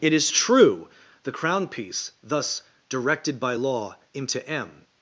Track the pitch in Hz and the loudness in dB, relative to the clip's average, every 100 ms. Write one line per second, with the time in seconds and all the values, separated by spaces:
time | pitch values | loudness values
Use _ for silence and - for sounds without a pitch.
0 | 156 156 - - - 254 170 90 80 - | 4 2 2 0 4 8 8 6 -10 -20
1 | - _ 135 - 160 190 180 - 95 - | -20 _ -12 -4 -2 -2 -4 -8 -10 -10
2 | - _ 107 147 - - _ _ _ 131 | -10 _ -4 -4 -4 -8 _ _ _ -4
3 | 123 151 165 131 127 120 135 123 104 - | -2 -2 -2 -4 -4 -2 -2 -2 -6 -12
4 | _ 139 131 - - 151 90 73 _ _ | _ -10 -6 -6 -6 -8 -8 -14 _ _